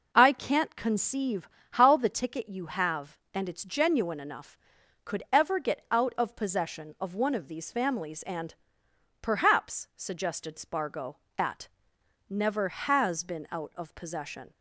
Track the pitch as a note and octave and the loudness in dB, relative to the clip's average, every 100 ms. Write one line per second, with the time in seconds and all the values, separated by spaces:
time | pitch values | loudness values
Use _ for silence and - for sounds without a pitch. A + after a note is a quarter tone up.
0 | _ - C4 C4 - C#4+ - - A3+ G#3+ | _ 8 8 6 0 0 0 -2 -2 0
1 | - C4+ C4+ G3+ - _ _ - B3+ D4 | -2 -2 -2 -4 -6 _ _ 6 8 8
2 | A#3+ - B3 C#4 - F#3+ E3+ F#3 F3+ D#3 | 4 0 -4 -4 -8 -10 -6 -2 0 -2
3 | C#3+ - _ G3 F#3 E3 F#3 C#4 E4 D4+ | -8 -18 _ -6 -4 -6 -6 0 2 4
4 | F3 D3+ C#3+ B2+ - _ _ _ _ _ | 0 -4 -8 -12 -14 _ _ _ _ _
5 | - G3+ - C#4 D#4 F#4+ B3 - _ A#3 | -8 -8 4 4 4 0 0 -4 _ 0
6 | B3+ - - - G3+ F3+ E3 - D#3 - | 0 0 -2 -2 -2 -2 -2 -8 -14 -8
7 | F#3 F#3 C4+ A#3+ C#3 D#3+ - A#3 C4+ A#3+ | -8 -2 0 0 -6 -10 -6 -2 -2 -2
8 | D#3 D#3 - F3 E3 - _ _ _ _ | -6 -10 -6 -6 -6 -12 _ _ _ _
9 | _ _ - G#3 G4 F#4 - - - - | _ _ -2 2 4 4 0 -14 -14 -14
10 | - F#3+ F#3 - D#3 D#3 - E3 D3+ D#3 | -10 -4 -4 -4 -10 -12 -6 -4 -4 -6
11 | C3 D3 _ - D#3 - - _ _ _ | -10 -12 _ -2 -2 -4 -18 _ _ _
12 | _ _ _ G3+ G#3+ G#3 F#3+ - - C#4+ | _ _ _ -2 0 0 -2 -2 2 2
13 | G#3 E3 F3+ E3 D3 E3 D3 - D#3+ - | 2 -2 -6 -8 -6 -8 -8 -10 -12 -10
14 | E3+ D#3+ C#3+ C3+ B2 _ | -8 -8 -8 -12 -16 _